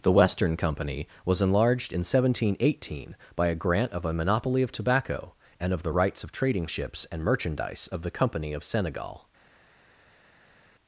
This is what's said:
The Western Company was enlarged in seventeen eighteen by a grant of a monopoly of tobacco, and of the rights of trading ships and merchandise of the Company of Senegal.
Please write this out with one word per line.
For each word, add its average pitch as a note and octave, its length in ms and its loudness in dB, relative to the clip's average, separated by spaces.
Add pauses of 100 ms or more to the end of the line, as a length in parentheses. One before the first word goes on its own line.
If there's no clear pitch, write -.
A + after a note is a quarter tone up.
The G2 80 6
Western F#2 460 4
Company D2 500 -2 (180)
was F#2 180 2
enlarged A2 500 2
in F2 100 -2
seventeen B2 560 2
eighteen D#2+ 560 -2 (200)
by F2 120 2
a E2+ 80 0
grant F2+ 360 0
of F2 120 -4
a E2 100 0
monopoly A2 500 0
of B2 80 -2
tobacco, - 640 -2 (240)
and F#2 120 0
of E2+ 120 -2
the E2 80 -2
rights F2+ 340 0
of F2+ 80 -10
trading G#2+ 360 -2
ships - 440 -6
and E2 100 -6
merchandise D#2+ 680 -2
of E2+ 160 -6
the F2 80 -4
Company D#2 420 -2
of C#2+ 100 -6
Senegal. D#2 640 -4 (1600)